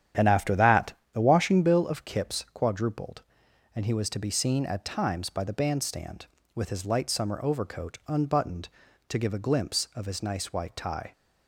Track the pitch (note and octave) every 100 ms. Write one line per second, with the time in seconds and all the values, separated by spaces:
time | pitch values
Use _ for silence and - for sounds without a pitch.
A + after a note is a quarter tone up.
0 | _ - G#2 G2+ - F#2+ A#2 A2 - -
1 | _ A2+ A#2 E3 - F#3+ E3+ E3+ - D3+
2 | - - F2+ - - - A#2+ G2 A2+ G#2+
3 | - - _ _ _ _ _ A#2 G#2+ A2
4 | G#2 G2+ G#2 - B2+ C3 C#3 G2 - -
5 | D#3+ F2 F2+ - G2 G2 D3 C#3+ - -
6 | - - - _ _ - G#2 F#2 G2 A#2
7 | B2+ - G#2+ G#2 C#3 C#3+ G2 - E2+ -
8 | - D3+ D3 D3 - F2 - _ _ _
9 | _ A#2 A2+ G2+ A#2 C#3+ F2+ - - -
10 | G2+ F#2+ G#2 G2 - F#2+ F2 - F#2+ D#2
11 | - _ _ _